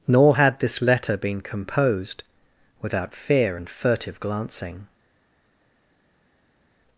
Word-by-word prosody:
Nor 135 +3 +7
had 135 -2 +4
this 125 -1 -1
letter 120 -4 +2
been 100 0 -5
composed 100 0 -2 0.6
without - - -5
fear 120 -11 +1
and 85 0 -12
furtive 85 - -3
glancing. 100 -2 -7
110 Hz, 95 wpm, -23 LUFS, 100-130 Hz, 0.6 s, Nor